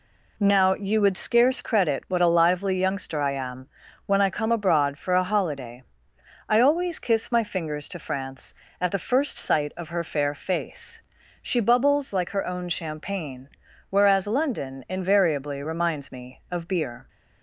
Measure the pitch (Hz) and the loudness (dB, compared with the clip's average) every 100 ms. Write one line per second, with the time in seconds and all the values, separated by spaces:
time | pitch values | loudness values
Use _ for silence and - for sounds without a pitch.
0 | _ _ _ _ 196 202 190 190 196 214 | _ _ _ _ 2 4 4 2 0 2
1 | 202 185 - 233 247 254 - 220 165 135 | 2 2 2 4 4 2 0 2 2 -2
2 | _ 185 175 170 170 180 196 190 185 196 | _ 2 4 6 4 2 -2 0 0 -2
3 | - 151 143 139 127 127 127 _ - - | -4 -2 -2 -2 -6 -8 -14 _ -20 -18
4 | - 196 196 - 220 226 202 156 143 139 | -2 0 2 0 -2 0 4 4 2 -2
5 | - 185 185 208 180 135 120 123 - _ | 0 0 2 0 0 -4 -8 -12 -18 _
6 | _ _ - - - 214 262 330 359 330 | _ _ -20 -20 -2 4 4 2 -2 -4
7 | - 226 - 233 220 185 160 147 - 165 | 0 0 2 0 0 -4 -4 -6 -6 -10
8 | - 139 131 135 - - - _ 175 185 | -6 -4 -4 -8 -12 -14 -20 _ -2 -2
9 | - 254 285 - - 156 147 - 156 170 | 0 0 2 -2 0 0 0 -6 -6 -6
10 | 165 156 143 147 - 175 123 - - - | -2 -2 -2 -2 -2 -2 -2 -12 -12 -12
11 | _ _ _ _ - 247 208 240 277 285 | _ _ _ _ -2 0 4 4 4 2
12 | 269 190 175 202 - 180 180 - 160 156 | 0 -4 -2 -4 -4 -6 -6 -6 -6 -8
13 | - 196 151 127 135 _ _ - _ 196 | -6 -6 -6 -10 -16 _ _ -20 _ 2
14 | 202 196 202 240 311 170 135 135 - 185 | 4 4 2 0 0 -2 -6 -8 -6 -4
15 | 180 202 180 147 143 139 147 165 170 151 | 2 4 4 0 -4 -6 -4 -2 -2 -2
16 | 139 127 123 - _ 175 170 180 135 120 | -8 -12 -12 -16 _ -8 -2 -2 -2 -8
17 | - _ _ _ | -18 _ _ _